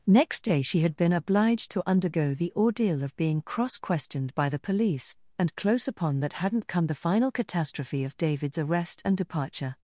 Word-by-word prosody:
Next 240 - +6
day 175 -10 +2
she 160 +6 +3
had 160 -2 +1
been 175 0 +4
obliged 205 +6 +2
to 185 - -2
undergo 175 -6 +2
the 170 +5 -3
ordeal 210 - +2
of 140 0 -6
being 155 -1 0
cross 240 +10 -1
questioned 140 -6 -3
by 145 -2 +1
the 145 - -3
police, 195 - -1 0.2
and 175 -4 0
close 230 +6 +1
upon 160 - -2
that 145 - -3
hadn't 200 +5 -2
come 175 -2 0
the 155 - -3
final 200 - +1
catastrophe 150 - -3
of 135 +1 -9
David's 150 -3 -2
arrest 170 +3 -1
and 195 -1 +2
departure. 145 -7 -4
170 Hz, 185 wpm, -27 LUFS, 145-200 Hz, 0.2 s, Next